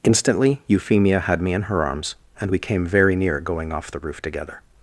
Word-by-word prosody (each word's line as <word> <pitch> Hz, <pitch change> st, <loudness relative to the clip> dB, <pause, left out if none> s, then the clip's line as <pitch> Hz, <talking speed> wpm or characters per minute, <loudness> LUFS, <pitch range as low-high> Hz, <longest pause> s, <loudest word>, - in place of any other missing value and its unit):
Instantly 135 Hz, +5 st, +3 dB
Euphemia 100 Hz, -1 st, +3 dB
had 90 Hz, -1 st, 0 dB
me 90 Hz, -1 st, 0 dB
in 100 Hz, +3 st, -1 dB
her 80 Hz, -5 st, -1 dB
arms, 70 Hz, +2 st, -5 dB, 0.2 s
and 100 Hz, -, -4 dB
we 95 Hz, -1 st, 0 dB
came 90 Hz, -3 st, -2 dB
very 95 Hz, 0 st, +4 dB
near 90 Hz, -7 st, 0 dB
going 80 Hz, -1 st, -5 dB
off 75 Hz, -, -7 dB
the -, -, -8 dB
roof -, -, -10 dB
together. -, -, -9 dB
95 Hz, 210 wpm, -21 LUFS, 85-100 Hz, 0.2 s, very